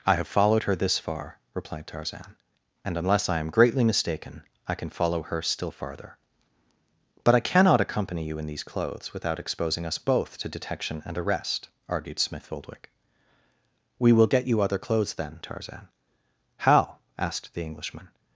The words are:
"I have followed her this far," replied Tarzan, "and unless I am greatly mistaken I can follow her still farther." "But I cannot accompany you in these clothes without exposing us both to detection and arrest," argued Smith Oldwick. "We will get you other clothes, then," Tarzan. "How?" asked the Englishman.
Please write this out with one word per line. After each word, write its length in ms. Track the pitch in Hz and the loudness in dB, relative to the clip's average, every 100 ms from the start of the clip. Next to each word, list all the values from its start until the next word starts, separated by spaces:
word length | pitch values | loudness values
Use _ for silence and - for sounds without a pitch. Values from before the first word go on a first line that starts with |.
"I 100 | - | 2
have 120 | 87 87 | 0 2
followed 360 | 101 104 110 | 2 4 4
her 120 | - | 2
this 220 | 90 95 - | 0 0 -2
far," 400 | - 78 73 - _ | -4 -6 -8 -16 _
replied 320 | 92 - 78 | -10 -8 -10
Tarzan, 500 | 76 78 80 - - - _ _ _ _ | -8 -10 -10 -10 -16 -20 _ _ _ _
"and 140 | 98 82 | -4 -2
unless 320 | 90 101 - | 2 2 2
I 100 | 85 | -2
am 120 | 80 | 0
greatly 320 | - 120 131 | 6 6 6
mistaken 600 | 117 107 - 80 - 85 - _ - | 2 2 -2 -4 -8 -16 -18 _ -6
I 60 | |
can 160 | 85 82 | -4 -6
follow 320 | - 87 85 | 0 0 0
her 220 | 78 82 | -2 -4
still 260 | - - 85 | -4 -4 -6
farther." 480 | - 71 69 - - _ _ _ _ _ _ _ _ _ _ | -6 -10 -10 -16 -20 _ _ _ _ _ _ _ _ _ _
"But 120 | - | 4
I 40 | 120 | 4
cannot 420 | - 185 190 127 | 4 4 6 6
accompany 420 | 98 - 98 85 | 2 -2 -2 -4
you 140 | 78 78 | -4 -4
in 80 | 76 | -6
these 160 | 76 | -8
clothes 500 | - 98 78 - - | -8 -6 -4 -6 -10
without 240 | 95 85 80 | -6 -4 -4
exposing 480 | - - 82 85 | -6 -4 -2 -2
us 140 | 82 - | -4 -4
both 400 | - 127 82 - | 0 0 0 -8
to 100 | 85 | -8
detection 540 | 85 - 85 - 80 | -8 -8 -6 -6 -8
and 140 | 90 85 | -6 -4
arrest," 500 | 90 92 - - - _ - | -2 -2 -2 -8 -10 _ -4
argued 300 | 85 80 - | -4 -4 -4
Smith 340 | - 78 - | -4 -4 -8
Oldwick. 380 | 73 - - - _ _ _ _ _ _ _ _ _ _ _ | -10 -10 -16 -20 _ _ _ _ _ _ _ _ _ _ _
"We 120 | 120 | 6
will 160 | 113 110 | 8 8
get 200 | 131 131 | 4 2
you 120 | 110 | 0
other 200 | 98 98 | 2 0
clothes, 340 | - 113 101 | 0 0 0
then," 260 | - 76 80 | -4 -8 -8
Tarzan. 460 | - - - - - _ _ _ _ _ _ _ | -12 -10 -10 -16 -18 _ _ _ _ _ _ _
"How?" 400 | - 143 90 - _ - | 6 6 4 -8 _ -6
asked 340 | 90 - - | -4 -4 -8
the 100 | - | -8
Englishman. 460 | 78 80 - 82 90 _ _ | -6 -8 -12 -14 -20 _ _